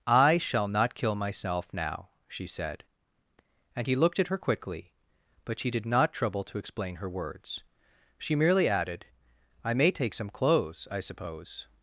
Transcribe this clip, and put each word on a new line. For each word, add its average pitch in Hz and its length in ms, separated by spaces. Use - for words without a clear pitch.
"I 139 320
shall 107 280
not 101 280
kill 113 180
myself 101 580
now," 80 380
she - 200
said, 78 360
and 120 100
he 127 100
looked 160 240
at 175 100
her 185 80
quickly, 92 540
but 113 140
she 131 100
did 117 160
not 120 260
trouble 101 340
to - 120
explain 95 380
her 92 140
words. 87 540
She - 180
merely 165 320
added: 87 380
"I 117 120
may 147 160
take 123 240
some 104 160
clothes, 123 600
I 98 120
suppose?" 85 680